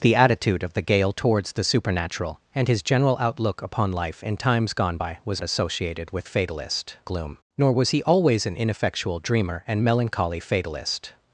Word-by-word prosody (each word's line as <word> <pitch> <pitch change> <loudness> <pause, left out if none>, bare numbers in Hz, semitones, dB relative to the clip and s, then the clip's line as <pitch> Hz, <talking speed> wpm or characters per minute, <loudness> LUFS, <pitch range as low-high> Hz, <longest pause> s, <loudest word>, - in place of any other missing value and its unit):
The 115 -3 +6
attitude 115 -6 +5
of 90 - -5
the - - -1
Gael 100 -2 +3
towards 105 -3 +1
the - - -3
supernatural, 85 -2 -1 0.2
and 130 -3 +1
his 120 -5 +3
general 130 +1 +3
outlook 115 -4 -1
upon 95 +1 -2
life 85 -3 -5
in 105 -1 -3
times 115 -1 +1
gone 90 -3 -1
by, 85 0 -6
was 100 -4 -4
associated 85 0 -2
with - - -7
fatalist - - -3
gloom; 80 -5 -7 0.2
nor 140 -2 +5
was 130 0 +3
he 150 -2 +2
always 155 - +4
an - - -4
ineffectual 105 -6 -2
dreamer 90 -3 -1
and 110 0 0
melancholy 115 -8 +1
fatalist. 80 -6 -3
105 Hz, 175 wpm, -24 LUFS, 85-120 Hz, 0.2 s, The